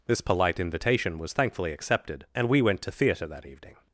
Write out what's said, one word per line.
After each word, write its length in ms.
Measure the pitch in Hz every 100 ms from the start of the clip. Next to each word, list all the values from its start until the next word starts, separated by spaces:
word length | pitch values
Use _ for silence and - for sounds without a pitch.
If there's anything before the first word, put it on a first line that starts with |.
| -
This 140 | 117
polite 380 | - 90 90 85
invitation 600 | 87 82 117 127 95 82
was 140 | 82
thankfully 380 | - 127 - 87
accepted, 540 | 76 - 117 - 73 -
and 160 | - 120
we 120 | 143
went 200 | 113 95
to 100 | -
theatre 360 | - 135 87 80
that 200 | 73 69
evening. 300 | 67 - - _